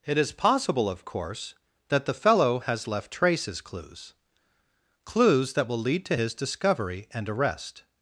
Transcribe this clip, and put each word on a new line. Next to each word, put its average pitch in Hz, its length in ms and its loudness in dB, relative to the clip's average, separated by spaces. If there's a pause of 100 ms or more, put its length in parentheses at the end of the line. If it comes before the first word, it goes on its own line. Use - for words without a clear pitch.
It 147 140 0
is 151 140 2
possible, 190 580 2
of 92 160 -8
course, - 480 -8 (360)
that 139 160 2
the 139 80 -2
fellow 147 460 4
has 120 300 -4
left 104 240 -4
traces 165 480 0
clues - 540 -14 (880)
clues 156 500 4
that 127 140 0
will 117 120 -2
lead 143 260 -2
to 151 120 0
his 117 180 -2
discovery 113 800 -2
and 110 160 -6
arrest. 110 540 -4 (180)